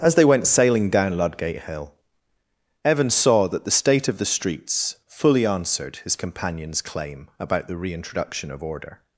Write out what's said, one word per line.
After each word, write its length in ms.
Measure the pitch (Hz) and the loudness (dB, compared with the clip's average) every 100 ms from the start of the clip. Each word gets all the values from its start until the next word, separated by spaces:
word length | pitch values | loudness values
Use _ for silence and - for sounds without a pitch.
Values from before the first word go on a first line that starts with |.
As 140 | 165 | 4
they 100 | 165 | 6
went 220 | 151 135 | 6 4
sailing 460 | - - 123 113 101 | 4 4 4 4 2
down 260 | 101 98 87 | 2 2 0
Ludgate 460 | 87 - 82 73 | -2 -2 -8 -8
Hill, 300 | - 78 73 _ _ _ _ _ _ _ _ _ | -10 -10 -12 _ _ _ _ _ _ _ _ _
Evan 260 | 143 147 131 | 0 2 2
saw 380 | - 135 113 92 | 4 6 6 4
that 160 | 90 | -2
the 60 | - | -2
state 340 | - - 139 135 | 0 2 2 0
of 120 | 95 | -4
the 60 | |
streets 720 | 101 - 95 78 - - - - _ | -4 -2 -2 -4 -6 -4 -4 -8 _
fully 360 | - 151 131 | 2 4 4
answered 520 | 110 95 85 - 67 - | 2 0 -4 -6 -6 -12
his 180 | - | -8
companion's 680 | - 92 - 92 82 78 78 | -6 -6 -6 -6 -6 -6 -8
claim 480 | - - 73 69 71 _ | -6 -8 -8 -10 -18 _
about 260 | 95 90 - | -2 -2 -2
the 100 | 87 | -6
reintroduction 760 | 92 85 82 90 78 - 78 | -6 -6 -6 -6 -6 -8 -10
of 100 | 69 | -10
order. 380 | 80 76 - 78 _ | -8 -8 -12 -20 _